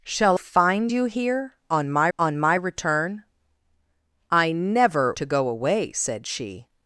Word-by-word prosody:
"Shall 195 -5 +2
find 185 +6 +2
you 250 +1 0
here, 250 +3 -3 0.2
on 150 -3 0
my 150 +2 +3
on 160 -3 0
my 155 +2 +3
return?" 180 +1 -2 1.1
"I 170 -1 +4
never 175 - +2
to 150 - -5
go 140 -2 0
away," 115 -1 -1
said - - -3
she. 100 +5 -8
170 Hz, 140 wpm, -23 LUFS, 150-215 Hz, 1.1 s, I